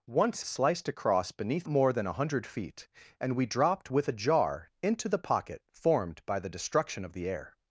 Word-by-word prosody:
Once 205 - +2
sliced 170 -1 +1
across 95 -9 +1
beneath 140 +12 -3
more 135 -3 +5
than 120 - -2
a - - -3
hundred 140 -4 -1
feet, - - -9 0.3
and 130 -1 -1
we 130 0 +2
dropped 170 +5 +2
with 140 +2 +2
a - - +2
jar 135 +8 +2
into 220 +4 0
the 205 -1 +2
pocket - - -2
formed 125 - +1
by - - -1
the - - -8
destruction 95 - -1
of 90 - -10
the 90 0 -6
air. 95 - -6
140 Hz, 195 wpm, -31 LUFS, 120-175 Hz, 0.3 s, more